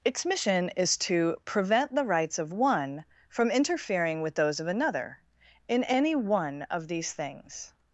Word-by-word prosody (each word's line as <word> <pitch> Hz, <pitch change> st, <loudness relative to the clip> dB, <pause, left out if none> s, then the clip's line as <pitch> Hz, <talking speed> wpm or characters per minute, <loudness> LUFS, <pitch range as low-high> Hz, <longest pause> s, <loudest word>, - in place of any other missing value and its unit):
Its 245 Hz, +4 st, 0 dB
mission 200 Hz, -, +1 dB
is 180 Hz, -3 st, +2 dB
to 170 Hz, -3 st, +1 dB
prevent 220 Hz, +7 st, +2 dB
the 290 Hz, +1 st, +2 dB
rights 165 Hz, -, 0 dB
of 160 Hz, -1 st, -4 dB
one 155 Hz, -, 0 dB, 0.2 s
from 235 Hz, 0 st, +1 dB
interfering 195 Hz, -, +1 dB
with 160 Hz, -1 st, -4 dB
those 150 Hz, -2 st, +2 dB
of 160 Hz, -, -6 dB
another, 240 Hz, -, -2 dB, 0.5 s
in 245 Hz, +2 st, +2 dB
any 275 Hz, +6 st, +2 dB
one 195 Hz, -, -1 dB
of 165 Hz, -2 st, -4 dB
these 165 Hz, -2 st, -3 dB
things. -, -, -10 dB
185 Hz, 160 wpm, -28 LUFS, 160-255 Hz, 0.5 s, is